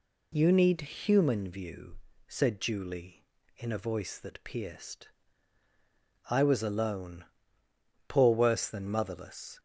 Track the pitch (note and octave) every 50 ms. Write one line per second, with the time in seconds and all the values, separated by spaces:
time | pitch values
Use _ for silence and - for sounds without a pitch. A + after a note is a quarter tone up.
0 | _ _ _ _ _ _ - D3+ D#3 E3+ F#3 F#3 F3+ F3+ F3 D#3+ D3 - - -
1 | - - G#3 G3+ E3+ C#3 A#2 G#2 G2 F#2 F2+ G2 F#2 E2+ D#2+ - - - - -
2 | - - _ _ - _ - - C#3+ B2 G#2+ G2 - - A2 G2+ F#2+ F2+ F2+ F2
3 | F2 F#2 _ _ _ _ _ _ _ _ _ _ A#2+ A#2 A2+ G2 - A#2 A2+ A2
4 | F#2+ - - - - F#2+ - - _ - - A#2+ G#2+ F2 E2+ - - - - _
5 | - - _ _ _ _ _ _ _ _ _ _ _ _ _ _ _ _ _ _
6 | _ _ _ _ _ - A#2+ C3 D3 C#3+ C3+ G#2 A2 G#2+ G#2 G#2+ A2 A2 G#2 F#2+
7 | F#2 F2+ F2 F2 - _ _ _ _ _ _ _ _ _ _ _ _ _ _ _
8 | _ _ - C#3+ C3 A#2+ A2+ A2 A#2+ A#2+ A2+ - - - - G2+ G2 G2 G#2 A2
9 | A2 F#2+ F2 E2+ E2+ F2 - - - - - -